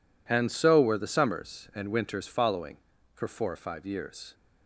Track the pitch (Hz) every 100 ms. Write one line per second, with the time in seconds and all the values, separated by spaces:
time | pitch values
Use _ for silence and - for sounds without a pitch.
0 | _ _ - 120 120 - 160 160 120 107
1 | 104 - 131 85 - - - 107 101 113
2 | 104 101 - - 117 92 76 - _ _
3 | _ - 110 - 107 80 - 82 95 98
4 | 78 - - _ _ _